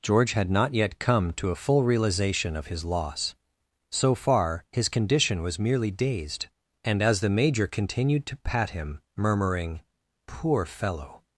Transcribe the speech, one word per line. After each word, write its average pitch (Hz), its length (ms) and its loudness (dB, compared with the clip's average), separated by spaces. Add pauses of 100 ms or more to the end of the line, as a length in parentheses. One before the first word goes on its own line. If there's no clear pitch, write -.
George 110 320 2
had 98 160 0
not 110 240 2
yet 107 260 -2
come 104 340 2
to - 160 -4
a 87 60 -2
full 139 280 2
realization 101 720 0
of 76 120 -6
his 80 160 -6
loss: 82 520 -4 (560)
so 131 240 4
far, 87 560 0
his 117 180 0
condition 110 520 2
was 85 180 -4
merely 113 320 0
dazed; 95 560 -4 (380)
and 104 160 2
as 107 200 4
the 107 80 2
Major 110 380 2
continued 135 600 0
to 135 100 -10
pat 113 340 -2
him, 76 300 -8 (160)
murmuring 92 640 0 (460)
"Poor 143 380 0
fellow!" - 560 -8 (160)